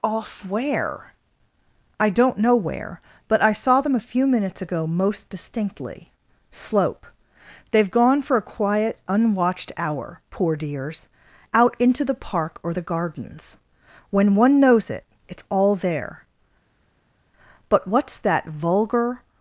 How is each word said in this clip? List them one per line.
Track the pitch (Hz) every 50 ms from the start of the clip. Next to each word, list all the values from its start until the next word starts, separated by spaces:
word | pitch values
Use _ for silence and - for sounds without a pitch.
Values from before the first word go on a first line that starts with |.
| -
"Off | 220 220 220 214 - - - -
where?" | 185 190 220 262 294 262 156 107 73 67 - - - _ _ _ _ _ _ _ _ _ _ _ _ _ _ _ _ _ -
"I | 214 214
don't | 175 226 247 262 - -
know | 214 240 247
where, | 233 180 151 135 - - - 170 - _ _ _ _ _
but | _ 220 214
I | 175 220 208
saw | - - 262 254 269
them | 269 302 269
a | 226 - -
few | - 247 269
minutes | 277 254 226 202 185 - -
ago | 190 - 180 165 160
most | 160 165 175 190 202 202 - - _
distinctly | - 175 - - - 226 214 196 - - 135 107 - - - _ _ _ _ _ _ _ _ _
'slope.' | - - - - 214 202 180 120 - _ - - _ _ _ _ _ _ - - - - _ _
They've | - 220 214 185
gone | - 233 240 247 269 294
for | 262 - 277 220
a | - -
quiet, | - - 214 196 208 214 214 226 - _ _ -
unwatched | 190 214 233 226 208 190 175 180 185 - - - -
hour, | - 170 156 151 139 - - 175 - _ _
poor | - - 180 165 156
dears, | 147 156 147 143 135 135 151 160 - - _ _ _ _ _ _ _ _ _
out | - 226 240 240 - _
into | 247 247 247 - 294
the | 240 262
park | - - - - 175 156 165 _ -
or | - 170
the | 165 180
gardens. | 165 - 170 165 175 170 147 151 110 - - 156 - - - _ _ _ _ _ _ _ - - _ _
When | - 196 202 208 196
one | 202 233 262 285 277
knows | 277 262 240 220 - -
it, | - - _ _ _ _ _ -
it's | 180 - - _
all | 196 190 196 202 202
there. | 180 - 180 165 139 - - - - _ _ _ _ _ _ _ _ _ _ _ _ _ _ _ _ _ _ _ _ _ _ _ _ _ _ - _ _
But | _ 214 - -
what's | 185 202 262 294 - -
that | - - 208 165 - -
vulgar | - 156 151 156 170 180 202 220 208 - 240 233 240 247 247 _ _ _ _